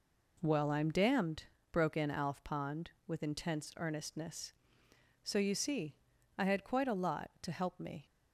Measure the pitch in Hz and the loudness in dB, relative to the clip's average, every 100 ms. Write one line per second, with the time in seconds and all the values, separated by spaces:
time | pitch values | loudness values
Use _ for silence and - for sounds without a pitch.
0 | _ _ _ _ 156 151 147 147 156 165 | _ _ _ _ 2 4 4 2 2 4
1 | 208 277 165 156 - _ _ 175 160 160 | 4 4 2 -4 -10 _ _ 2 4 2
2 | 147 143 143 139 - 147 139 151 170 _ | 0 0 -2 -4 -4 -2 -2 -4 -8 _
3 | - 160 151 147 175 151 - - 165 151 | -8 -4 -2 -2 -2 -2 -4 -6 -4 -4
4 | - - 165 - - _ _ _ _ - | -6 -8 -8 -8 -12 _ _ _ _ -20
5 | _ _ - 208 202 196 - 277 151 - | _ _ -2 0 2 0 0 -2 -4 -8
6 | _ _ _ - 190 196 - 254 269 196 | _ _ _ -2 2 2 0 0 2 0
7 | 180 147 - _ - 156 180 - 165 170 | 0 -2 -6 _ -10 -4 -4 -4 -10 -10
8 | - _ _ | -14 _ _